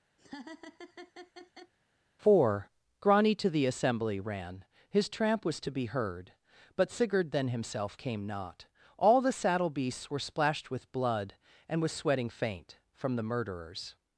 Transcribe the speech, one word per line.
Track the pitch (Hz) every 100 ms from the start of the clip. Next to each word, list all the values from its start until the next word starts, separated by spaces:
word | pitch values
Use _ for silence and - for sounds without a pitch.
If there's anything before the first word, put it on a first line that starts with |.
| _ _ - 285 262 320 320 _ 349 - 359 359 359 359 359 - 370 _ _ _ _ _
Four, | 208 196 120 101 - _ _ _
Grani | 202 202 214 208
to | 196
the | 156
assembly | 127 - 135 117 110 98
ran, | 104 101 90 92 - _ _
his | 202 196
tramp | - 220 220
was | 180 -
to | -
be | 135 117
heard; | 139 107 90 95 _ _ - - -
but | 185
Sigurd | - 233 196 165
then | 143 131
himself | 120 110 113 101 -
came | 131 107 101
not. | 101 92 - - _ _ -
All | 196 254
the | 254
saddle | - 202 180 175
beasts | 143 127 - -
were | 143
splashed | - - 147 151 -
with | 127 _
blood, | 131 123 110 98 - _ - -
and | 160
was | 160
sweating | - 160 135 117
faint, | - 117 92 - - _
from | _ 135
the | 123
murderers. | 110 120 104 87 82 95 - - _